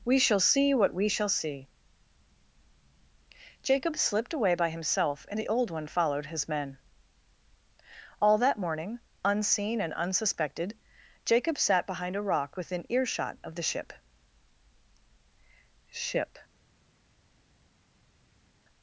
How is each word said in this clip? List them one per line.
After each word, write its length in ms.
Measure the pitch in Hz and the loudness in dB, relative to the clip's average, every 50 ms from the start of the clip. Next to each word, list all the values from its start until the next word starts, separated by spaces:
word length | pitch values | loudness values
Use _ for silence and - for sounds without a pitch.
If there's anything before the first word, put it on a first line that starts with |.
| - | 2
We 140 | 240 262 | 2 2
shall 220 | 262 - - 214 196 | 4 4 4 4 4
see 340 | - - - 277 277 277 277 | 4 4 4 6 6 4 6
what 220 | 247 208 - - | 4 4 2 4
we 120 | 180 202 | 0 0
shall 220 | 214 - - 214 202 | 0 2 0 0 0
see." 380 | - - - 156 143 135 131 _ _ _ _ _ _ _ _ _ _ _ _ _ _ _ _ _ _ - _ _ _ _ _ _ _ _ - - _ - _ _ - - - - - _ | 0 -2 -2 -4 -6 -8 -12 _ _ _ _ _ _ _ _ _ _ _ _ _ _ _ _ _ _ -20 _ _ _ _ _ _ _ _ -20 -20 _ -20 _ _ -20 -20 -20 -20 -20 _
Jacob 340 | - - 269 277 - 339 311 | 0 2 2 2 2 -2 -2
slipped 380 | - - - 208 208 240 - - | 0 -2 0 0 -2 -2 -2 -2
away 220 | 294 226 185 175 | 0 2 2 4
by 160 | 170 170 165 | 2 0 -2
himself 560 | 160 165 160 - - 196 175 147 143 - - - | -2 -4 -4 -2 0 2 2 0 0 -4 -8 -6
and 80 | 208 | -6
the 100 | 214 - | -4 -2
Old 220 | - 220 247 247 190 | 0 0 0 0 0
One 160 | 170 160 156 | -2 -6 -6
followed 400 | 147 - 175 170 151 143 143 147 | -4 -2 0 0 2 0 -2 -4
his 240 | 147 165 151 - - | -6 -6 -6 -4 -2
men. 300 | 151 147 143 139 135 - _ _ _ _ _ _ _ _ _ _ _ _ _ _ _ _ _ _ _ _ _ - - - - - - _ | -2 -4 -4 -6 -10 -16 _ _ _ _ _ _ _ _ _ _ _ _ _ _ _ _ _ _ _ _ _ -20 -20 -20 -20 -20 -2 _
All 160 | 214 208 214 | 4 4 6
that 200 | 214 240 269 - | 6 4 2 2
morning, 420 | - 190 170 156 156 165 196 233 240 _ _ _ _ - | 0 -2 -4 -4 -4 -4 -8 -8 -10 _ _ _ _ 0
unseen 560 | 202 202 214 208 - - - 202 208 233 233 | 0 0 0 0 0 -2 -2 -2 -2 -2 -2
and 100 | 180 165 | -2 -4
unsuspected, 840 | - - 170 185 185 - 180 170 - - 156 143 _ - 170 202 - _ _ _ - - - - - _ _ | -2 -4 -4 -2 -2 -2 -2 -4 -2 -2 -4 -4 _ -6 -6 -6 -6 _ _ _ -20 -20 -20 -20 -20 _ _
Jacob 320 | - 226 247 240 330 302 | 2 2 2 4 0 -2
sat 280 | - - - 190 180 - | 0 0 2 2 2 0
behind 300 | - 185 165 180 180 185 | -2 -6 -6 -4 -4 -4
a 60 | 202 | -4
rock 340 | 208 202 175 151 139 143 - | 0 0 0 0 0 -2 -6
within 300 | - 170 - 180 175 202 | -10 -6 -6 -6 -6 -4
earshot 500 | - 233 254 262 233 - - 135 - - - - | -2 0 0 0 0 -2 -4 -4 -6 -8 -10 -14
of 120 | 165 160 | -10 -8
the 120 | 175 165 | -6 -4
ship 240 | - - - - _ - - _ _ _ _ _ _ _ _ _ _ _ _ _ _ _ _ _ _ _ _ _ _ _ _ _ _ _ _ - - - - _ _ _ _ _ _ | -4 -4 -4 -8 _ -16 -20 _ _ _ _ _ _ _ _ _ _ _ _ _ _ _ _ _ _ _ _ _ _ _ _ _ _ _ _ -20 -20 -20 -20 _ _ _ _ _ _
ship. 480 | - - - - - 160 - _ _ - - _ _ _ _ _ _ _ _ _ _ _ _ _ _ _ _ _ _ _ _ _ _ _ _ _ _ _ _ _ _ _ _ _ _ _ _ _ _ _ _ _ _ _ _ _ _ _ | -12 -10 -8 -2 -2 -2 -2 _ _ -20 -20 _ _ _ _ _ _ _ _ _ _ _ _ _ _ _ _ _ _ _ _ _ _ _ _ _ _ _ _ _ _ _ _ _ _ _ _ _ _ _ _ _ _ _ _ _ _ _